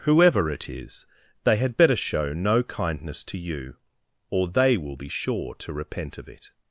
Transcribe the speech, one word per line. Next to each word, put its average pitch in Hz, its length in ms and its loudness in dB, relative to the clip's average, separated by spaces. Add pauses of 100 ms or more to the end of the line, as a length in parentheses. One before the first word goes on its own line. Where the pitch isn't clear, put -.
Whoever 151 440 6
it 73 180 -6
is, 64 380 -10 (380)
they 110 140 4
had 123 200 -2
better 147 180 6
show 76 380 -2
no 104 300 2
kindness 80 640 -6
to - 120 -8
you,... 76 380 -6 (560)
or 92 160 2
they 127 280 4
will 73 220 -4
be 71 120 -10
sure 85 440 -4
to - 180 -10
repent 76 460 -6
of 69 100 -12
it." - 240 -18 (200)